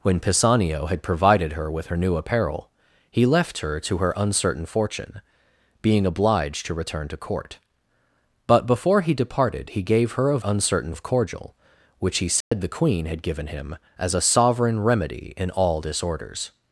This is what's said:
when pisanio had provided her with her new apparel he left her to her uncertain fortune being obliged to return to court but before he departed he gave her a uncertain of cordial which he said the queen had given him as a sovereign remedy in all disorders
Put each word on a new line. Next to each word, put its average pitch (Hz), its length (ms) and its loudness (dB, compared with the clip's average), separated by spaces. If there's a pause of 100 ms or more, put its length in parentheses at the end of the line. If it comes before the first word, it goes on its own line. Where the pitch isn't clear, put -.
when 92 180 2
pisanio 92 680 2
had 85 140 -4
provided 90 500 2
her 78 160 -6
with 80 180 -6
her 87 100 -4
new 90 180 2
apparel 87 540 -4 (440)
he 117 120 4
left 160 340 2
her 76 180 -4
to 90 200 -4
her 87 180 0
uncertain 95 500 0
fortune - 540 -4 (600)
being 107 240 4
obliged 90 600 0
to - 80 -6
return 80 360 -6
to - 80 -10
court - 420 -8 (880)
but 117 180 6
before 175 360 2
he 160 120 0
departed 117 580 -2
he 101 120 -4
gave 117 300 2
her 135 180 2
a 143 120 0
uncertain 98 500 0
of 78 120 -12
cordial - 520 -2 (440)
which - 180 0
he 92 100 0
said - 320 -2
the 92 80 -4
queen 95 380 0
had 80 180 -6
given 76 240 -6
him 73 300 -10 (200)
as 87 160 -2
a 92 60 0
sovereign 117 600 2
remedy 101 560 -2
in 90 140 -4
all 87 280 0
disorders 78 720 -6 (220)